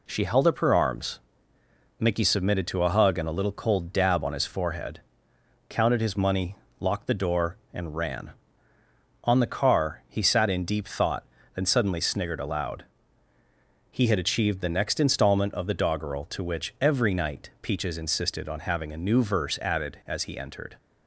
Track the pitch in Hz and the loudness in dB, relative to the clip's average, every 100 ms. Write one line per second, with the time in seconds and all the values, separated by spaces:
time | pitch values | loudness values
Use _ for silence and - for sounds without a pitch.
0 | - - 92 120 156 - 156 92 71 58 | -6 -4 2 4 2 2 2 4 2 -2
1 | - - _ _ _ _ _ _ _ _ | -8 -12 _ _ _ _ _ _ _ _
2 | 117 113 107 101 95 98 90 92 87 98 | 0 2 0 0 0 0 -2 0 2 4
3 | 101 90 80 85 101 - 117 98 85 95 | 4 2 -4 -2 -4 -2 0 0 0 0
4 | 92 87 71 73 - - 87 80 55 80 | 2 2 0 -4 -6 -4 -4 -4 -10 -12
5 | _ _ _ _ _ _ _ - 113 120 | _ _ _ _ _ _ _ 2 4 4
6 | 110 101 98 98 90 - _ _ 92 101 | 0 2 2 2 -2 -8 _ _ -2 0
7 | - 101 92 87 85 - _ - 85 78 | -2 -2 0 2 0 -4 _ -8 -6 -4
8 | 82 62 - - _ _ _ _ _ _ | -4 -6 -12 -18 _ _ _ _ _ _
9 | _ _ - 127 117 - 135 98 78 - | _ _ 2 2 2 2 4 4 2 -4
10 | _ - 101 117 107 90 87 104 104 - | _ -2 2 2 2 2 0 -2 -2 0
11 | 87 71 - _ _ - 92 127 98 87 | 0 0 -8 _ _ -4 0 2 2 0
12 | - 104 87 80 71 76 64 - - _ | -2 -2 -4 -4 -4 -2 -4 -6 -14 _
13 | _ _ _ _ _ _ _ _ _ - | _ _ _ _ _ _ _ _ _ 0
14 | 117 101 87 - 104 95 87 85 107 - | 2 4 2 2 0 0 -2 -2 -2 0
15 | 143 - 104 98 101 - 90 90 90 80 | 0 4 4 4 0 -2 -4 0 0 0
16 | 76 71 73 - 87 82 - _ 143 135 | -4 -6 -6 -6 -4 -4 -6 _ 0 2
17 | 113 90 76 71 - _ - 98 92 82 | 0 2 -2 -6 -16 _ -4 -2 -2 -4
18 | 82 - 87 - 78 78 92 85 78 78 | -4 -4 -4 -4 -8 -6 -4 -4 -4 -6
19 | 92 120 107 95 71 - 92 80 73 - | 2 2 2 0 -2 -4 -2 -2 -4 -10
20 | - 78 - 71 67 - - - _ _ | -8 -6 -6 -8 -10 -12 -14 -16 _ _